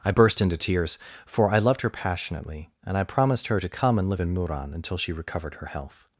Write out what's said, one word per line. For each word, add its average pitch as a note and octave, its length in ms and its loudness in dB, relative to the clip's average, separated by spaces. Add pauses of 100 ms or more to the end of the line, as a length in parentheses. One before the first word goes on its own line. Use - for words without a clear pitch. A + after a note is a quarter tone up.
I G2+ 80 2
burst A2 320 6
into F2 160 2
tears, F2 400 -2 (280)
for G#2 260 2
I G#2+ 80 4
loved A#2+ 220 2
her A#2 80 -2
passionately, E2 800 -6 (160)
and F#2+ 120 -2
I G2 60 2
promised C3+ 440 2
her G#2+ 120 2
to F2+ 100 -4
come B2 300 2
and F#2+ 100 0
live F#2 120 0
in F2 140 0
Muran D#2 420 -4
until E2+ 240 -6
she - 140 -6
recovered D#2+ 440 -6
her - 120 -12
health. - 400 -12 (120)